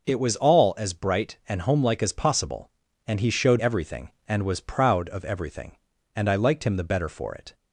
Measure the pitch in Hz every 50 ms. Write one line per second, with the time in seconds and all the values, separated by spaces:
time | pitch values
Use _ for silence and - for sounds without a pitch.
0 | _ - 135 113 127 120 107 - 131 147 170 170 123 98 - - 110 95 87 -
1 | - 95 92 98 110 - - _ _ - 104 92 85 123 147 151 131 117 117 -
2 | 110 98 - - - 156 143 - - 71 64 52 - _ _ _ _ _ _ _
3 | _ - 110 98 123 117 - - - 131 123 113 107 120 117 92 78 - - 60
4 | 67 - _ _ _ - 107 104 98 95 92 - _ - - - 131 127 104 90
5 | 87 - 101 95 - 71 101 90 85 71 - - 62 - - _ _ _ _ _
6 | _ _ _ 110 104 104 98 98 110 131 156 156 - 120 98 92 87 85 98 92
7 | 85 76 - - 58 50 - - _ - _ _ _ _